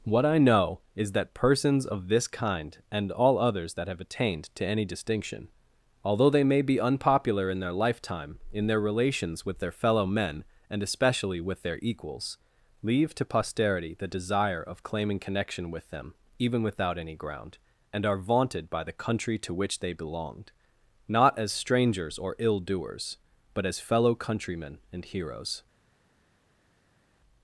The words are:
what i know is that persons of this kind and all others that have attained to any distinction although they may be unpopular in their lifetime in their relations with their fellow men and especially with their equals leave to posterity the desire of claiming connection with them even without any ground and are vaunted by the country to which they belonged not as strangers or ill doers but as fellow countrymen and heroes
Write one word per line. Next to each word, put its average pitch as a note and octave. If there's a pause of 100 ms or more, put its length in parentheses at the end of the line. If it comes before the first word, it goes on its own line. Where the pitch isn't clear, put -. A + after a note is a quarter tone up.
what A#2
i D#3
know G#2 (160)
is G#2
that G2
persons C#3
of F#2+
this A2+
kind F2 (160)
and G2+
all B2+
others F#2+
that F2+
have F2+
attained F#2
to G2
any G#2+
distinction G#2+ (540)
although G#2+
they C#3+
may C#3
be C3
unpopular B2
in F#2+
their F2+
lifetime F2+ (120)
in G#2
their A2
relations G#2+
with F#2+
their F2
fellow A2
men F#2+ (280)
and G#2
especially G2+
with F#2
their E2+
equals D#2 (420)
leave C3
to -
posterity G2
the G2
desire F#2
of -
claiming G#2
connection G2
with E2
them C#2 (240)
even A#2+
without F#2+
any D#2+
ground D2 (340)
and G#2
are G2+
vaunted G2+
by D#2+
the -
country A#2
to -
which F#2+
they F2+
belonged D#2 (560)
not A#2
as G#2+
strangers A2+
or F#2
ill A2
doers F2 (360)
but F#2+
as F2+
fellow A#2
countrymen E2+ (120)
and F2+
heroes - (1800)